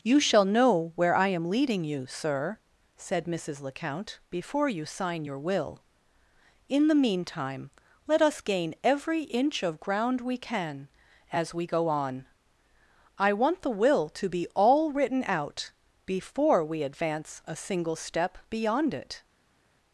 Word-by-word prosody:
"You 260 Hz, +6 st, +6 dB
shall 220 Hz, -8 st, +7 dB
know 200 Hz, -6 st, +4 dB
where 175 Hz, 0 st, +3 dB
I 190 Hz, -, +5 dB
am 170 Hz, -3 st, -1 dB
leading 215 Hz, -, +1 dB
you, 145 Hz, -4 st, -5 dB
sir," 150 Hz, +7 st, -3 dB, 0.4 s
said 175 Hz, -3 st, -4 dB
Missus 160 Hz, -3 st, -6 dB
Lecount, 160 Hz, +9 st, -8 dB
"before 285 Hz, +12 st, -1 dB
you 195 Hz, -, -3 dB
sign 170 Hz, -1 st, -5 dB
your 140 Hz, -2 st, -8 dB
will. 185 Hz, +7 st, -3 dB, 0.9 s
In 290 Hz, +3 st, +4 dB
the 315 Hz, -, +5 dB
meantime, 170 Hz, -, 0 dB, 0.4 s
let 315 Hz, +1 st, +4 dB
us 300 Hz, -1 st, +4 dB
gain 180 Hz, -7 st, -2 dB
every 285 Hz, +6 st, +2 dB
inch 280 Hz, +2 st, -1 dB
of 165 Hz, -4 st, -3 dB
ground 235 Hz, +6 st, 0 dB
we 250 Hz, 0 st, -3 dB
can, 155 Hz, -, -6 dB, 0.5 s
as 165 Hz, -1 st, -1 dB
we 170 Hz, 0 st, -3 dB
go 165 Hz, -1 st, 0 dB
on. 135 Hz, -3 st, -2 dB, 0.9 s
I 200 Hz, +1 st, +4 dB
want 275 Hz, -, +2 dB
the 290 Hz, -, -2 dB
will 230 Hz, -, +4 dB
to 195 Hz, +4 st, -5 dB
be 175 Hz, -1 st, -3 dB
all 275 Hz, +10 st, +6 dB
written 265 Hz, -2 st, +1 dB
out -, -, -3 dB, 0.3 s
before 190 Hz, -, +2 dB
we 155 Hz, 0 st, -5 dB
advance 155 Hz, +2 st, -5 dB
a 165 Hz, -, -8 dB
single 165 Hz, -1 st, -4 dB
step 175 Hz, +3 st, -3 dB
beyond 225 Hz, +6 st, 0 dB
it. -, -, -10 dB
185 Hz, 150 wpm, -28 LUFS, 160-250 Hz, 0.9 s, shall